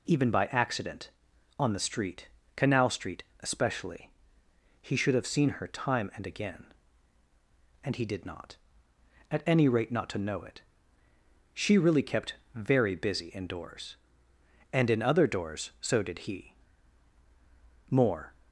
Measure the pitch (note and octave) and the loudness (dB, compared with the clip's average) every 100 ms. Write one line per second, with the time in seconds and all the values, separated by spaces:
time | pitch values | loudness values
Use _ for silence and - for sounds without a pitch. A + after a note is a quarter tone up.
0 | - D#3 B2+ G#2 G2+ B2+ A#2+ - G2 D#2+ | 2 2 4 2 2 0 0 -4 -8 -12
1 | - _ _ _ _ - C3 G2 - - | -18 _ _ _ _ -4 -2 -2 -4 -4
2 | F#2+ - - - _ - C3+ C3+ B2+ - | -4 -6 -20 -20 _ 0 4 4 2 0
3 | G2 F2 - _ - - A#2+ - F#2 E2+ | -8 -10 -16 _ -10 -2 -2 -2 -10 -12
4 | - _ _ _ _ _ _ _ - C3+ | -18 _ _ _ _ _ _ _ -4 0
5 | - B2+ - - C#3+ - F#2 - - B2+ | 2 0 0 2 0 0 -10 -8 -2 -2
6 | G2 - F#2+ - G2+ D#2+ - _ _ _ | -4 -8 -12 -8 -10 -10 -20 _ _ _
7 | _ _ _ _ _ _ _ _ C#3 A#2 | _ _ _ _ _ _ _ _ -8 -6
8 | A2 G2 F2+ G2 - - _ _ _ _ | -4 -6 -8 -14 -18 -20 _ _ _ _
9 | _ _ _ D3+ E3+ E3 C#3+ A#2+ A2+ A#2 | _ _ _ -2 4 6 6 4 2 -4
10 | F#2 A2 G2+ F#2+ - - _ _ _ _ | -4 -4 -4 -6 -10 -20 _ _ _ _
11 | _ _ _ _ _ - - G#3 E3 D3+ | _ _ _ _ _ -6 4 6 6 4
12 | - A2 - - _ A#2 G2+ C3+ G#2+ F2+ | 2 -4 -4 -16 _ -12 2 4 4 0
13 | G#2+ F2+ E2+ G2 F#2 F2+ E2+ - - - | -2 -2 -6 -10 -8 -8 -10 -14 -18 -18
14 | _ _ _ _ _ _ _ C3+ A#2+ A2 | _ _ _ _ _ _ _ 0 2 2
15 | A#2+ D#3+ C3+ G2 D#2+ D2+ - _ - A#2+ | 4 4 4 2 -6 -10 -12 _ -2 0
16 | F2+ E2+ - F#2 - _ _ _ _ _ | -2 -8 -10 -10 -12 _ _ _ _ _
17 | _ _ _ _ _ _ - _ _ C3 | _ _ _ _ _ _ -20 _ _ 4
18 | A#2 D#2+ - _ _ | 4 2 -10 _ _